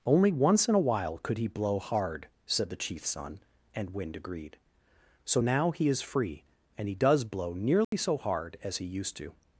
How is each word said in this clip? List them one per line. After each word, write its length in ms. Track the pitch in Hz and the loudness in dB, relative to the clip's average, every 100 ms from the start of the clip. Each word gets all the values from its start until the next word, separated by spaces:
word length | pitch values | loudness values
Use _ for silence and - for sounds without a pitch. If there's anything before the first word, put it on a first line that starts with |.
Only 260 | - 156 202 | 6 6 6
once 360 | 151 147 208 - | 4 4 4 4
in 80 | |
a 40 | 208 | 4
while 400 | 139 107 85 82 | 4 2 0 -4
could 180 | - 110 | -4 -2
he 100 | 113 | -2
blow 320 | - 104 101 | -2 0 0
hard, 480 | - 113 90 78 - _ | 0 -2 -2 -6 -14 _
said 240 | - - 95 | -6 -2 -2
the 60 | |
chief's 340 | - - 82 - | -4 -8 -6 -6
son, 300 | 76 73 80 _ _ _ | -6 -8 -12 _ _ _
and 160 | - 92 | -10 -8
Wind 240 | 98 85 | -6 -8
agreed. 420 | 78 - 87 76 - _ _ _ _ _ _ | -8 -10 -10 -10 -18 _ _ _ _ _ _
So 160 | - 127 | -2 0
now 320 | 120 135 170 | 2 2 0
he 180 | 156 151 | 0 0
is 140 | 131 | 0
free, 420 | - 139 104 76 _ _ _ - | -2 -2 -2 -6 _ _ _ -8
and 120 | 101 | -6
he 60 | |
does 300 | 98 135 151 | 2 4 4
blow 300 | 110 98 87 | 2 -4 -4
nearly 420 | 90 110 185 226 202 | -2 2 2 2 -2
so 200 | - 151 | -2 -2
hard 420 | 107 85 82 - | 0 -2 -4 -8
as 140 | 101 - | -8 -6
he 80 | |
used 320 | 90 95 95 - | -4 -4 -6 -8
to. 180 | 76 - _ | -12 -12 _